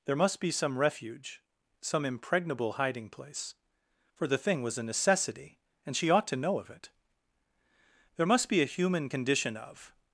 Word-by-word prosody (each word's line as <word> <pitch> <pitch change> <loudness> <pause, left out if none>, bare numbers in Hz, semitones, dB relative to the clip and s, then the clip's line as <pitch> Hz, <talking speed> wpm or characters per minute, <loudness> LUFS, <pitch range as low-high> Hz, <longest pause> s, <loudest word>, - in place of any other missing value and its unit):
There 140 - 0
must 190 +4 +2
be 180 -4 -1
some 145 -4 -1
refuge, 140 -6 -2 0.4
some 155 -3 -1
impregnable 130 -2 -2
hiding 130 -5 -2
place, - - -9 0.6
for 165 - -3
the 135 -1 +2
thing 190 -8 0
was 115 0 -3
a 120 - -5
necessity, 150 - +1 0.3
and - - -7
she 170 - +1
ought 205 +5 +6
to - - -2
know 130 - -1
of - - -15
it! - - -18 1.3
There 165 - +2
must 245 +5 +4
be 200 - +4
a 140 - +1
human 180 -6 0
condition 130 -4 0
of - - -16
145 Hz, 170 wpm, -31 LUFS, 125-180 Hz, 1.3 s, ought